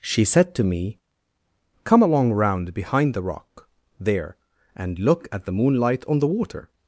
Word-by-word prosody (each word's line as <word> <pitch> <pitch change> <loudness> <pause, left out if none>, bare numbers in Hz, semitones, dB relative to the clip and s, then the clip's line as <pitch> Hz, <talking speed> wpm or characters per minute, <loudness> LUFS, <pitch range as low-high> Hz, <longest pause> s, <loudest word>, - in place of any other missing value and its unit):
She 110 - +1
said 175 - +4
to - - 0
me, 90 +3 -3 0.9
'Come 230 +1 +6
along 145 - +3
round 95 -4 -1
behind 135 - -1
the 100 - -5
rock, 90 -4 -11 0.3
there, 100 -2 -3 0.4
and 90 -2 -8
look 165 - 0
at 100 -1 -8
the 100 - -7
moonlight 125 +3 +1
on 150 -1 0
the 145 - +2
water!' 215 +6 -5
110 Hz, 165 wpm, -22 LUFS, 95-145 Hz, 0.9 s, Come